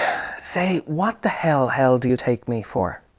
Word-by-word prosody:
"Say, 180 -2 +2
what 195 +9 -2
the - - +1
hell 145 -6 +1
hell 130 -1 +3
do 125 0 -1
you 125 0 +2
take 125 -1 -3
me 115 -3 -3
for?" - - -4
135 Hz, 190 wpm, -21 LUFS, 125-175 Hz, -, hell